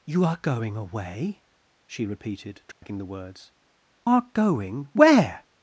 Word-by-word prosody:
»You 180 +4 +1
are 165 0 -2
going 115 -8 -4
away?« 110 - -9 0.4
she 115 - -7
repeated, 100 0 -11
dragging 100 - -14
the 100 - -10
words. 95 -1 -15 0.5
»Are 245 0 +3
going? 140 - -1
Where? 305 - +6
115 Hz, 130 wpm, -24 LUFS, -, 0.5 s, Where